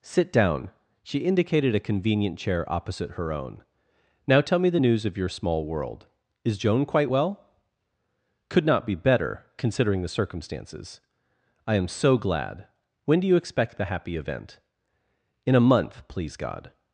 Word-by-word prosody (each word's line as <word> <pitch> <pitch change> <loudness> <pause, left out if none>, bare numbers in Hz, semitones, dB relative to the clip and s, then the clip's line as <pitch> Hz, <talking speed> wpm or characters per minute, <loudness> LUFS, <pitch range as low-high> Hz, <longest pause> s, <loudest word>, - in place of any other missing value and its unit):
Sit 180 0 0
down"; 90 - +2 0.3
she 140 - -4
indicated 170 - +2
a - - +3
convenient 105 -3 -1
chair 90 -5 -2
opposite - - -5
her 80 -2 -6
own. 65 -5 -8 0.6
"Now 135 +1 +7
tell 150 +5 +2
me 180 0 +3
the 175 - +2
news 115 -4 +3
of 105 -3 -4
your 90 -1 -1
small 80 -4 -3
world. 75 -1 -7 0.4
Is 115 -3 0
Joan 115 +6 +2
quite 145 -2 +2
well?" 150 +10 0 1.0
"Could 180 -3 +3
not 155 -6 +3
be 105 -3 -2
better, 80 - +1
considering 105 -4 0
the 90 - -5
circumstances." - - -7 0.7
"I 110 - 0
am 95 -3 +1
so 135 - +3
glad; 90 - -4 0.4
when 155 +5 +4
do 195 - -1
you 180 -1 +6
expect 125 -8 -2
the 100 - -2
happy 85 -3 -6
event?" 75 - -9 0.9
"In 130 - +4
a 120 -1 +7
month, 125 -3 +3
please - - -7
God." - - -9
115 Hz, 165 wpm, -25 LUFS, 90-145 Hz, 1.0 s, Now